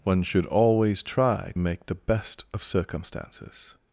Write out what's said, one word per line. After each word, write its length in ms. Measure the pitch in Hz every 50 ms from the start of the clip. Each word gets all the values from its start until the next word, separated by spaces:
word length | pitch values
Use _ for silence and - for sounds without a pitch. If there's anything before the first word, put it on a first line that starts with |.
| _
One 200 | 101 92 92 87
should 240 | - - 95 82
always 560 | - - 101 117 113 113 110 110 107 101 - -
try 500 | - - - 131 127 107 - - - -
make 300 | 87 90 87 85 - -
the 80 | - 92
best 500 | - _ - 110 110 - - - - - _
of 100 | - 101
circumstances. 1160 | - - - 95 82 - - 78 - - - - - - - - - 57 - - - - - _ _ _